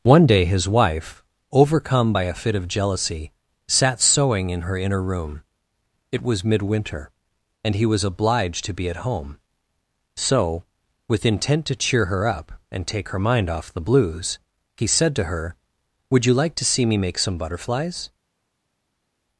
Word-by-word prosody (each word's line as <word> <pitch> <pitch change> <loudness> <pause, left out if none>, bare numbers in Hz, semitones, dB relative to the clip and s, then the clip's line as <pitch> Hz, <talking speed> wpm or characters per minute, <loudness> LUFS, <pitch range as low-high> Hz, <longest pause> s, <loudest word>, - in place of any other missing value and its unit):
One 140 +8 +9
day 100 - +6
his 95 +1 0
wife, 95 -8 +1 0.3
overcome 130 -5 +3
by 95 -2 +1
a 90 -1 -4
fit 110 +4 -3
of 90 -3 -5
jealousy, 95 -5 -3 0.3
sat 130 -3 +4
sewing 120 -12 +5
in 90 0 -5
her 95 +3 -5
inner 95 0 -2
room. 85 -5 -6 0.7
It - - -2
was 110 -6 -2
midwinter, 110 -1 -2 0.5
and 105 -2 0
he 110 +3 +1
was 110 -2 +1
obliged 100 -2 -1
to - - -5
be 90 - -6
at 90 +2 -7
home; 75 - -6 0.8
so, 85 +1 0 0.5
with 110 0 -1
intent 140 - +1
to 135 - -2
cheer - - +2
her - - -2
up - - -4 0.2
and 95 -2 -8
take 105 -4 -5
her 95 - -5
mind 110 -2 +1
off 80 +2 -7
the 90 - -8
blues, 95 - +1 0.4
he - - -2
said 165 -3 +3
to - - 0
her, 85 -1 -7 0.5
"Would 130 -2 +3
you 125 - +5
like 145 +5 0
to 130 - -2
see 125 +1 +3
me 110 -2 +1
make 95 -3 -3
some 95 -5 0
butterflies?" 120 - -6
100 Hz, 165 wpm, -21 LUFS, 90-120 Hz, 0.8 s, One